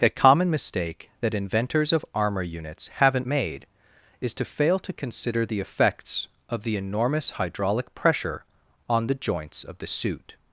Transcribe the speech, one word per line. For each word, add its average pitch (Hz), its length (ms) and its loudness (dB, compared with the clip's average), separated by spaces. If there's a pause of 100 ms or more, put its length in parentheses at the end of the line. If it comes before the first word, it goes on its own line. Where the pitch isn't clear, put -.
A 113 60 6
common 156 400 6
mistake 90 680 -2
that 110 160 0
inventors 120 580 0
of 160 100 0 (120)
armor 104 260 0
units 82 540 -8
haven't 131 320 4
made 98 420 -4 (540)
is 123 140 -2
to - 100 -2
fail 170 340 0
to - 140 -8
consider 117 520 -2
the 104 140 -2
effects - 720 0 (200)
of 110 140 -4
the 110 140 -2
enormous 110 540 0
hydraulic 101 640 -2
pressure - 500 0 (440)
on 113 200 2
the 135 60 2
joints 82 500 -4
of 90 140 -12
the 92 100 -6
suit. - 480 -4 (160)